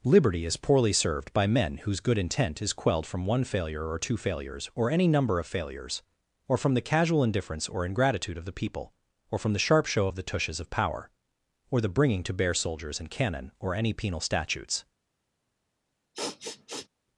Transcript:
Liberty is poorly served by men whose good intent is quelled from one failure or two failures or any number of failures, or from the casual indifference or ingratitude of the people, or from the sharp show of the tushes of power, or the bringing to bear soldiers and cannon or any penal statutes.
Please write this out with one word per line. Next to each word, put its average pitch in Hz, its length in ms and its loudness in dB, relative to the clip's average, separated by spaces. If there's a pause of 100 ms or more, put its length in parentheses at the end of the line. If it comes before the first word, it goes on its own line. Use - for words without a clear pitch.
Liberty 117 440 6
is 82 100 -2
poorly 123 360 4
served 73 380 0
by 101 140 4
men 101 320 2
whose 98 220 -4
good 120 180 2
intent 92 420 -2
is 101 140 -4
quelled 82 320 0
from 92 220 -4
one 123 160 2
failure 80 440 -2
or 80 120 -4
two - 180 -2
failures 69 560 -4
or 117 160 0
any 175 180 4
number 135 300 4
of 85 80 0
failures, 69 560 -6 (460)
or 127 100 4
from 135 160 2
the 120 80 4
casual 160 420 2
indifference 98 460 0
or 90 160 -2
ingratitude 95 500 0
of 82 100 -10
the 95 60 -6
people, - 420 -6 (360)
or 110 80 -2
from 107 160 0
the 101 60 0
sharp 156 260 4
show 101 220 2
of 90 100 -2
the 92 80 -6
tushes 82 380 -4
of - 80 -10
power, 85 400 -2 (600)
or 123 120 2
the 107 80 0
bringing 101 340 2
to - 80 -6
bear 90 220 0
soldiers 80 480 -4
and 78 80 -10
cannon 82 500 -4
or 90 160 -4
any 110 160 0
penal 90 300 -4
statutes. - 640 -4 (2250)